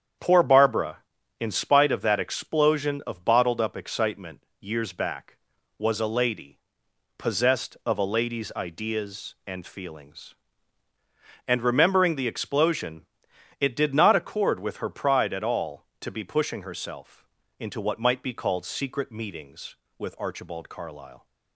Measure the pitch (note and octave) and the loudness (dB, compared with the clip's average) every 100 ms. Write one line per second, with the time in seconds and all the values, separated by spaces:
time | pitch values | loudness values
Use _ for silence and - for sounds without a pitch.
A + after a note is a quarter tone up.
0 | _ _ - F3+ C#3 C3+ C#3 A2 D#2 - | _ _ 6 6 8 8 8 4 -2 -8
1 | _ _ _ _ A2+ - - C#3+ D3 A#2 | _ _ _ _ -4 -4 4 6 6 2
2 | A2 G2+ F#2 - - D#3 D3+ D3+ C#3+ C#3+ | 0 0 -2 -6 -2 4 4 4 -2 -4
3 | - A2 - A#2+ B2 A#2 A2 - - - | -8 -4 4 4 4 2 -2 -4 -8 0
4 | A2 G2 F2 D2+ _ _ G2 A#2 A2 - | 0 -2 -12 -14 _ _ -6 -4 -4 -4
5 | F2+ C#2 _ _ _ _ _ _ A2 G#2 | -4 -4 _ _ _ _ _ _ -2 0
6 | A2 A2+ B2 F#2 C#2+ _ _ _ _ _ | 0 0 0 -2 -14 _ _ _ _ _
7 | _ - A#2+ G2+ B2 C3 - - - G#2 | _ -6 -4 2 2 2 -4 -8 -2 0
8 | G2 A2 A#2+ A#2 G#2 - F#2 E2+ A2 A2 | 0 0 -2 -6 -6 -6 -8 -6 -4 -4
9 | G#2 G2 - - - F#2 F2 - F2+ D#2 | -6 -12 -16 -16 -10 -10 -10 -12 -12 -12
10 | C#2+ - - _ _ _ _ _ _ _ | -18 -20 -20 _ _ _ _ _ _ _
11 | _ _ - - - B2 A#2+ B2+ F3 F#3+ | _ _ -20 -16 -2 0 2 4 4 4
12 | F3+ D3 B2 - - C#3+ E3 D#3+ E2 D#2+ | 2 0 -4 -4 -4 2 2 0 -6 -10
13 | _ _ _ _ - _ C#3 B2 D3+ C3+ | _ _ _ _ -20 _ -2 0 0 4
14 | F3+ G3+ - G#3 F#3+ F#2+ G2+ - G#2+ - | 6 4 0 -2 0 0 -4 -6 -8 -4
15 | C#3+ C3+ G#2+ F#2+ G#2+ A#2 D#2+ C#2+ _ _ | 0 2 0 -2 -2 -2 -4 -10 _ _
16 | - G#2 F#2+ D3+ D3 A2 F2+ F2 - D2 | -10 -10 -4 -2 -2 -6 -10 -10 -10 -12
17 | - _ _ _ _ _ A2 A#2+ G2+ G#2 | -16 _ _ _ _ _ -8 -4 -4 0
18 | A#2+ B2+ - - G#2+ F#2 - - C3+ C#3+ | 0 0 -6 -4 -2 -2 -4 -8 -6 -4
19 | C3 A2 A2 D#2+ C#2+ C#2+ - - _ _ | -6 -6 -8 -10 -14 -18 -18 -20 _ _
20 | G2+ - G2+ - E2 E2 E2 - E2+ D2 | -10 -6 -8 -8 -10 -10 -10 -12 -12 -12
21 | C2+ B1+ _ _ _ | -16 -20 _ _ _